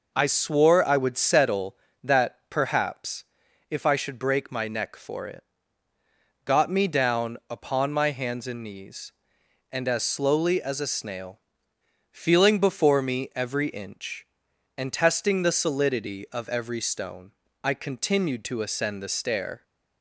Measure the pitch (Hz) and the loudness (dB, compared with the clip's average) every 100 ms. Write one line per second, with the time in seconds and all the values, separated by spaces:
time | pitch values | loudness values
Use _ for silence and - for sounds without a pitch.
0 | _ - 143 - - 147 156 175 151 143 | _ 0 0 0 0 6 8 6 4 2
1 | 131 123 - 156 131 101 95 _ _ _ | 2 -2 2 4 4 0 -4 _ _ _
2 | 127 135 120 _ _ 156 131 139 95 - | 2 2 2 _ _ -2 0 0 0 -6
3 | - - _ _ _ _ _ 147 156 143 | -12 -12 _ _ _ _ _ -2 0 0
4 | - 123 131 139 135 123 110 110 104 - | -2 -4 0 0 -2 -6 -4 -4 -8 -10
5 | - 104 95 - _ _ _ _ _ _ | -12 -10 -10 -12 _ _ _ _ _ _
6 | _ _ _ _ - 139 156 190 196 143 | _ _ _ _ 2 2 4 2 2 2
7 | 127 117 117 117 _ 117 - 131 139 147 | 2 0 -2 -6 _ -12 -2 0 0 2
8 | 147 131 123 123 120 120 110 98 98 - | 0 0 -6 -4 -6 -8 -10 -12 -14 -16
9 | - _ _ _ _ _ _ 131 127 120 | -16 _ _ _ _ _ _ -4 -2 -2
10 | - - 139 151 170 185 - 139 143 - | -2 0 2 2 2 0 -2 -6 -4 -6
11 | 110 95 92 101 _ _ _ _ _ _ | -6 -10 -10 -16 _ _ _ _ _ _
12 | _ - - 170 202 208 190 - 147 143 | _ -6 2 6 6 6 2 4 6 6
13 | 131 127 135 127 123 139 147 - 98 - | 2 -2 -4 -6 -4 -2 -4 -6 -12 -12
14 | - - _ _ _ _ _ - 131 - | -12 -14 _ _ _ _ _ -8 -6 2
15 | 170 - 208 190 175 - 165 139 143 123 | 2 2 0 2 0 0 0 2 2 2
16 | 101 98 101 120 110 120 117 117 - - | -4 -8 -8 -8 -4 -4 -4 -4 -4 -6
17 | 92 92 92 _ _ _ 135 139 147 131 | -8 -10 -18 _ _ _ -4 -4 -6 -8
18 | - 196 175 120 - 120 104 - 110 101 | -2 0 0 -2 -4 -4 -4 -4 -4 -4
19 | 98 - - 107 90 90 _ _ _ _ | -6 -4 -2 -2 -4 -10 _ _ _ _